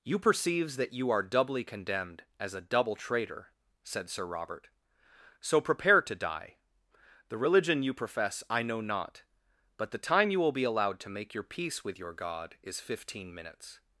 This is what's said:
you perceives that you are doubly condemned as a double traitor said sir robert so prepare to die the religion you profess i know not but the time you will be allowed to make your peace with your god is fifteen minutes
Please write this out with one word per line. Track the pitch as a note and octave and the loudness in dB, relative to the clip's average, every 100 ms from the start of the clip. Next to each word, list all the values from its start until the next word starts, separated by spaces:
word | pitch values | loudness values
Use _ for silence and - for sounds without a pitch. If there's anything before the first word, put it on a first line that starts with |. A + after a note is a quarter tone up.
you | A#2+ F#3 | -2 2
perceives | A3 G3 F3 E3+ D#3+ C3 | 4 4 2 0 -2 -2
that | B2+ | -4
you | B2 B2+ | 0 2
are | G#2+ | 2
doubly | F#2+ B2 C3+ C3 | 4 2 2 -2
condemned | A2+ G#2+ F#2 G2 F2+ E2 - _ | -4 -8 -4 -4 -4 -12 -20 _
as | G2+ | -8
a | F#2+ | -8
double | E2+ A#2+ A#2+ | 0 2 2
traitor | G#2 - A#2+ G#2+ - - _ _ _ | -2 -2 -2 -2 -8 -14 _ _ _
said | - G#2+ F2+ | -8 -8 -6
sir | - | -6
robert | F2+ E2+ E2+ F2 - _ _ _ _ - - _ | -6 -6 -6 -10 -14 _ _ _ _ -20 -20 _
so | - D#3 | 2 2
prepare | D3+ D3+ F#3 G3 | 4 2 6 6
to | - | 6
die | F#2+ F2 D#2 - _ _ _ _ _ - - _ | -4 -4 -4 -10 _ _ _ _ _ -20 -20 _
the | A2+ | 0
religion | C#3 F#3+ E3 D3+ | 6 6 6 2
you | C3+ | 0
profess | C3 A2+ - G2+ - - | -2 -4 0 -2 -2 -2
i | A#2 | 0
know | A#2 A2+ | 0 -2
not | G#2+ G2+ E2+ - _ _ _ _ _ - | -2 -2 -4 -10 _ _ _ _ _ -6
but | A2 | -6
the | A2 | -4
time | - F3 G#3 | 2 4 6
you | F#3+ | 4
will | D#3+ | 4
be | C3+ | 2
allowed | B2+ A2 G2+ F#2+ | 0 2 0 -2
to | G2 | -8
make | G2 G#2+ | -10 -6
your | A2 | -8
peace | G2+ - E3+ - | -8 -8 -6 -6
with | G#2 F2+ | -8 -8
your | F2 | -10
god | E2+ F2 E2 E2 - | -8 -6 -6 -10 -12
is | F#2+ - | -10 -10
fifteen | - A2+ - A2 F#2 | -6 -8 -6 -12 -10
minutes | F2 E2 - - - _ _ | -12 -14 -16 -18 -20 _ _